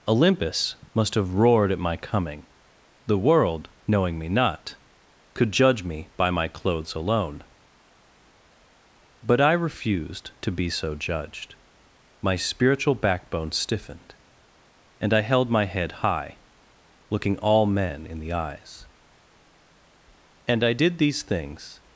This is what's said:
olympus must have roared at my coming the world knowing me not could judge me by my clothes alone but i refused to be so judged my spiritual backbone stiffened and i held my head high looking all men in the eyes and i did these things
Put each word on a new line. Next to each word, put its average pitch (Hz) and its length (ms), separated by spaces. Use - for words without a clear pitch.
olympus 117 680
must 110 180
have 92 220
roared 110 360
at 92 60
my 85 180
coming 78 520
the 104 140
world 101 500
knowing 95 320
me 80 120
not 104 460
could 117 160
judge 127 320
me 82 340
by 90 140
my 82 160
clothes 82 480
alone 82 480
but 120 180
i 147 140
refused 107 800
to 107 100
be 87 200
so 78 240
judged 76 580
my 95 160
spiritual 131 600
backbone 90 560
stiffened - 640
and 107 140
i 107 80
held 127 300
my 107 140
head 87 260
high 80 360
looking 101 260
all 107 300
men 87 400
in 80 100
the 80 160
eyes - 540
and 117 160
i 120 100
did 165 240
these 147 240
things 73 600